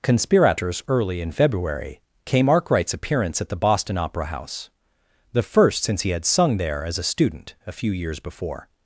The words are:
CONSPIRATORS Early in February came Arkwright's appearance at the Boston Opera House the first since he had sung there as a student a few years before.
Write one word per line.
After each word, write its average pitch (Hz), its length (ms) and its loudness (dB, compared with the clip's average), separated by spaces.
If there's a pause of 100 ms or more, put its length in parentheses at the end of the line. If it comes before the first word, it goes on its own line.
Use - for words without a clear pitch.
CONSPIRATORS 117 840 2
Early 98 340 0
in 82 100 -4
February 87 680 -2 (240)
came 131 240 2
Arkwright's 143 440 2
appearance 104 460 -2
at - 100 -6
the - 60 -4
Boston 101 440 0
Opera 80 260 -4
House 73 460 -12 (640)
the 120 100 2
first - 400 4
since 101 180 -2
he 98 80 -2
had 85 160 -4
sung 156 320 2
there 76 260 -2
as 82 140 -6
a 87 60 -6
student - 500 -2 (140)
a 92 40 -8
few 110 200 -4
years 85 280 -4
before. 80 480 -10 (180)